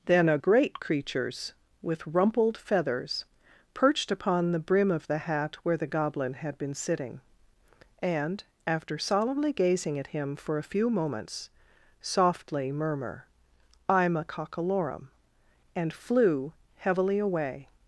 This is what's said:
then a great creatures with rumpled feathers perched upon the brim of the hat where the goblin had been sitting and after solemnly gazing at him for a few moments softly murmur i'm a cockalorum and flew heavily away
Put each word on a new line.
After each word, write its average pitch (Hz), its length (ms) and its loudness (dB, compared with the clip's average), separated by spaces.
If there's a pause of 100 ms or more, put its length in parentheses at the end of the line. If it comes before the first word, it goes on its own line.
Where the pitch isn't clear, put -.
then 175 240 6
a 151 80 4
great 214 440 4
creatures - 720 -4 (280)
with 165 260 -6
rumpled 220 500 2
feathers 151 680 -2 (480)
perched - 380 2
upon 175 400 0
the 170 80 0
brim 190 320 2
of 160 160 -4
the 151 120 -2
hat 151 440 -4
where 170 140 0
the 160 100 -4
goblin 147 480 -2
had 143 220 -8
been 143 160 -6
sitting 139 480 -6 (800)
and 170 440 -2 (220)
after 160 320 -2
solemnly 269 560 0
gazing 180 460 2
at 135 80 -8
him 143 280 -4
for 151 220 -4
a 147 60 -4
few 220 260 -2
moments 151 600 -4 (520)
softly 160 720 0
murmur 143 560 -4 (600)
i'm 180 260 4
a 151 100 -2
cockalorum 165 840 -4 (680)
and 165 180 -2
flew 160 600 2 (240)
heavily 190 420 2
away 151 500 -2 (180)